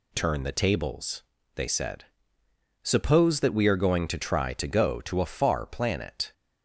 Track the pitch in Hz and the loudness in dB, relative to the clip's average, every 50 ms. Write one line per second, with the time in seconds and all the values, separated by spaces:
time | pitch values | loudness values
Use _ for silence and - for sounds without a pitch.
0 | _ _ _ - - 85 76 71 65 69 - - - 95 101 90 76 69 60 65 | _ _ _ -2 0 0 0 0 -2 -4 -2 0 2 2 2 2 0 -6 -6 -8
1 | - - - - _ _ _ _ _ _ _ - 67 - - - 67 53 50 - | -10 -10 -10 -12 _ _ _ _ _ _ _ -8 -4 -4 -4 -4 -4 -6 -8 -10
2 | - _ _ _ _ _ _ _ _ _ _ _ _ _ _ _ _ - - 117 | -16 _ _ _ _ _ _ _ _ _ _ _ _ _ _ _ _ 0 0 2
3 | - - 147 170 170 170 156 143 - 127 - 107 104 104 98 92 98 92 90 87 | 4 6 6 6 6 4 2 2 0 0 2 4 4 4 4 4 2 2 2 2
4 | 85 80 - 76 - - - 78 67 64 64 - - 71 71 104 107 73 62 58 | 0 -2 -4 -6 -2 -2 0 0 0 -2 -4 -6 -6 -2 0 2 2 2 -2 -4
5 | - - 90 90 90 - - - 147 127 80 60 55 - - - 120 117 90 64 | -6 -4 -2 -2 -2 -2 -2 -2 0 0 0 -2 -4 -10 -6 -4 -4 -4 -4 -4
6 | 113 95 _ - - - _ _ _ _ _ _ | -8 -12 _ -10 -10 -10 _ _ _ _ _ _